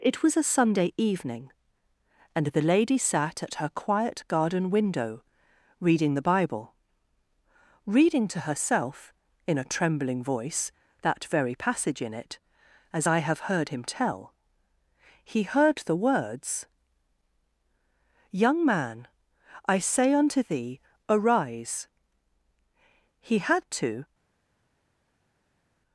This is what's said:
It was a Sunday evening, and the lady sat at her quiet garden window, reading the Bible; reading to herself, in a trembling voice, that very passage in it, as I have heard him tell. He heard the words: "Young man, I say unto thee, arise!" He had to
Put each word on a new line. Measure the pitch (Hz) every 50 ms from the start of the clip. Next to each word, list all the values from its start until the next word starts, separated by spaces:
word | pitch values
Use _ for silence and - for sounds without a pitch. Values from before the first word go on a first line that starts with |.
It | - 254 - - -
was | 320 -
a | 330
Sunday | 294 - - 294 247 220 208 190 175 170 _
evening, | - 226 214 190 175 - 135 117 117 135 135 _ _ _ _ _ _ _ _ _ _ _ _ _ _ - _ _
and | 165 147
the | 147 - 160
lady | 147 160 175 202 233 - 269
sat | 254 - - - 156 147 160 - - -
at | - - -
her | 160 143
quiet | _ - - - 202 208 226 233 - - -
garden | _ 165 160 156 165 185 180 185 185
window, | 190 214 214 202 165 147 117 110 110 117 _ _ _ _ _ _ _ _ _ _ _ _
reading | - 170 165 156 160 147 139
the | 139 135
Bible; | 175 180 190 180 151 120 107 110 - _ _ _ _ _ _ _ _ _ _ _ _ _ _ _ _ _ _ _ _ _ _ _
reading | 208 202 262 320 339 - 269 220 180
to | - 175 - 156
herself, | 143 - - - 247 190 131 123 - - - - _ _ _ _ _ _ _
in | - 160 135
a | 131 -
trembling | - - 180 165 156 143 143 127 127 127 120
voice, | 135 135 117 113 151 - - - - _ _ _ _ _ _ -
that | 165 - - -
very | - - 156 135 120 127
passage | _ - 240 247 - - 160 135 -
in | 131 113 107
it, | 117 - _ - _ _ _ _ _ _ _ _ _ _ _
as | - 165 151
I | 175 165 165
have | 139 156 156 - - -
heard | 196 175 151 - 151
him | 123 120
tell. | - - - 254 226 101 92 - - _ _ _ _ _ _ _ _ _ _ _ _ _ _ _ - _ _
He | _ - - 226 202
heard | - - 277 302 311 302 -
the | - - 165 175
words: | 208 262 269 196 123 104 113 - - - - - - _ _ _ _ _ _ _ _ _ _ _ _ _ _ _ _ _ _ _ _ _ _ _ _ _ _ _ _ _ _ _ _ _
"Young | - 185 220 247 302 339 339
man, | 277 214 170 135 117 113 117 123 _ _ _ _ _ _ _ _ - - - _
I | - 190 190
say | - - - - 254 262 285
unto | 285 294 294 - 277 247
thee, | - 165 127 120 120 127 - _ _
arise!" | _ _ _ - 214 214 202 233 240 220 151 123 117 117 117 - - - - _ _ _ _ _ _ _ _ _ _ _ _ _ _ _ _ _ _ _ _ _ _ _ _ _ _ _
He | _ - 233 202
had | - - 320 285 - _ - - 160
to | 120 107 120 143 _ _ _ _ _ _ _ _ _ _ _ _ _ _ _ _ _ _ _ _ _ _ _ _ _ _ _ _ _ _ _ _ _ _ _ _ _